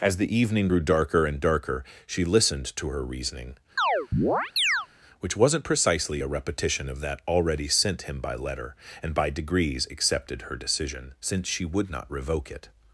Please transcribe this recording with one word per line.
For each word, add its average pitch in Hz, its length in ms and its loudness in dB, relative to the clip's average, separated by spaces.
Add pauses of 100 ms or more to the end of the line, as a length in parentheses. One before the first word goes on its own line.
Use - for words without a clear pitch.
As 98 160 4
the 101 180 2
evening 107 320 4
grew 92 140 4
darker 80 480 4
and 71 140 -4
darker 73 440 0 (220)
she - 180 -2
listened 82 520 2
to 80 120 -4
her 67 160 -4
reasoning, 62 520 -8 (1600)
which 95 160 -4
wasn't 143 300 4
precisely 80 580 2
a 69 60 -2
repetition 71 600 -2
of 65 140 -8
that 71 260 -6
already 82 400 2
sent - 360 2
him 67 180 -8
by 64 140 -4
letter, 64 400 -8 (260)
and 80 140 -4
by 76 160 2
degrees 76 580 0
accepted - 540 -2
her - 120 -8
decision, 67 680 -6
since 95 280 -2
she - 160 -2
would 98 240 0
not - 220 -8
revoke 71 400 -2
it. - 180 -14 (240)